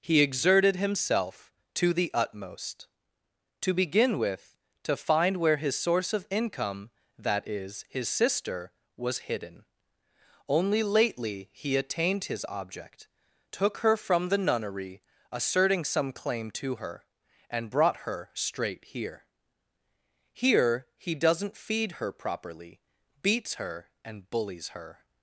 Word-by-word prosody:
He 160 -3 +5
exerted 185 +8 +6
himself 200 0 0 0.2
to 175 -1 +4
the 175 -1 +1
utmost, 105 -5 -4 0.7
to 185 - +2
begin 190 - +4
with, 95 -2 -3 0.2
to - - -1
find 170 +4 +3
where 160 -3 +4
his 145 -2 -1
source 180 +3 +1
of 210 -3 -1
income, 110 - -2 0.3
that 105 0 -1
is 100 -1 -6
his 125 -4 -3
sister, 90 0 +1 0.3
was 125 0 -3
hidden. - - -6 0.8
Only 195 +9 +3
lately 125 - +1
he 135 +7 -2
attained 170 +8 +1
his - - -5
object, - - -10 0.4
took 205 +1 0
her 220 -1 +5
from 180 -4 +1
the 200 +1 +3
nunnery, 100 - -2 0.3
asserting 185 +9 +3
some 135 -2 0
claim 115 -3 -5
to 130 -2 -3
her, 85 -6 -9 0.5
and 115 -2 -4
brought 155 +6 +3
her - - -6
straight - - -3
here. - - -8 1.1
Here 125 - +4
he 170 -2 -4
doesn't 170 +7 +2
feed 220 -3 -2
her - - -5
properly, 85 +1 -8 0.4
beats 215 +6 +2
her, 85 +1 -8 0.2
and 105 -4 -13
bullies 100 -8 -4
her. - - -14
155 Hz, 130 wpm, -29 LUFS, -, 1.1 s, exerted